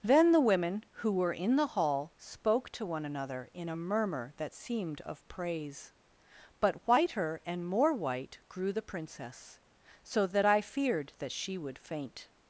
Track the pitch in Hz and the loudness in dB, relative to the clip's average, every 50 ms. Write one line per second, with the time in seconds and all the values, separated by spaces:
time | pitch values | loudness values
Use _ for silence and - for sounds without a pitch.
0 | - 202 262 311 330 339 330 320 269 226 196 180 175 170 190 214 - _ _ - | 4 6 6 8 8 8 8 6 6 6 4 4 2 0 -2 -4 -8 _ _ -2
1 | - 220 196 185 180 175 147 - 180 214 254 285 302 254 - 202 165 147 139 139 | -2 0 2 2 2 0 0 0 0 2 4 2 2 0 0 0 0 2 0 0
2 | 147 160 _ _ - - - - - 220 214 254 254 - - - 226 175 165 156 | -4 -6 _ _ -20 -20 -20 -2 2 2 2 2 0 -6 -10 -8 -6 -4 -4 -4
3 | 151 147 143 143 139 135 131 127 123 - - 175 170 165 160 165 170 180 202 220 | -4 -4 -4 -6 -6 -6 -6 -8 -10 -10 -12 -10 -8 -6 -6 -6 -4 -2 0 0
4 | 220 202 165 131 117 135 - - 160 - - - - - 240 226 190 165 151 - | 0 0 -2 -4 -6 -8 -6 -8 -8 -8 -8 -14 -8 -6 -4 -4 -4 -6 -6 -8
5 | - - - - _ _ - - 175 175 170 160 151 147 139 - - - _ _ | -10 -12 -12 -12 _ _ -10 -6 -4 -4 -4 -4 -6 -8 -12 -14 -18 -20 _ _
6 | _ _ _ _ _ _ - - - - _ _ - 196 - - _ - 240 269 | _ _ _ _ _ _ -20 -20 -20 -20 _ _ 2 2 2 0 _ 4 4 4
7 | 339 339 - 214 175 156 160 - _ 165 175 180 175 175 185 214 277 320 311 226 | 4 2 0 -2 -2 -2 -2 -6 _ -8 -6 -6 -4 -2 2 2 4 4 2 0
8 | 165 135 127 127 135 - - - _ _ - 185 185 196 190 220 214 - - 175 | -2 -2 -2 -4 -6 -10 -16 -20 _ _ -8 -4 -4 -2 -2 -4 -6 -6 -8 -8
9 | 160 156 - - 135 120 123 - - - - _ _ _ _ _ _ - - _ | -8 -10 -12 -12 -14 -14 -14 -16 -20 -20 -20 _ _ _ _ _ _ -20 -20 _
10 | _ - - 220 196 180 185 202 202 208 208 214 202 - - 277 277 262 202 160 | _ -4 0 0 0 2 2 2 4 4 4 4 2 -2 -4 0 0 2 0 0
11 | 147 - _ _ 147 123 - - - 190 190 185 156 139 127 - - - 165 151 | -2 -6 _ _ -8 -8 -6 -8 -6 -6 -6 -6 -6 -8 -10 -12 -12 -10 -8 -8
12 | 139 120 _ - - _ _ _ _ | -8 -10 _ -16 -20 _ _ _ _